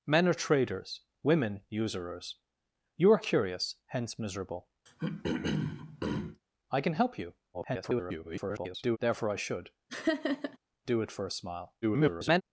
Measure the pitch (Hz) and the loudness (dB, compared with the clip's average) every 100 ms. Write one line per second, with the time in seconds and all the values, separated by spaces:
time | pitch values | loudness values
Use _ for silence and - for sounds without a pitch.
0 | - 156 180 165 - 143 117 95 - - | 4 4 6 2 4 4 4 -2 -8 -16
1 | _ _ 131 165 110 101 _ 107 110 101 | _ _ 4 4 2 -4 _ -2 0 -2
2 | 87 87 - - _ _ _ _ _ - | -6 -8 -10 -16 _ _ _ _ _ 4
3 | 185 220 - 156 95 90 - - _ 131 | 6 6 4 2 2 -2 -6 -8 _ -6
4 | 117 - 107 95 92 87 _ _ - _ | -4 -6 -6 -6 -6 -8 _ _ -20 _
5 | - - - - - - - - - - | -6 -4 -4 -2 0 0 -2 -6 -14 -6
6 | - - - - _ _ _ 135 175 156 | -4 -2 -6 -12 _ _ _ -2 0 2
7 | 247 - 87 - _ 90 - 107 - 123 | 0 0 -10 -12 _ -10 -4 -4 0 0
8 | 90 82 82 82 98 101 92 92 123 113 | 0 -6 -6 -6 -4 -4 -6 -2 -2 2
9 | 117 110 110 98 - 104 90 _ _ - | 0 2 0 -2 -4 -6 -8 _ _ -2
10 | - 311 285 277 - - _ _ - 117 | 0 0 -2 -4 -6 -12 _ _ -2 0
11 | 107 - 95 - 95 87 90 _ 110 107 | 0 -4 -6 -6 -8 -8 -10 _ 2 4
12 | 151 85 160 175 _ | 4 2 2 2 _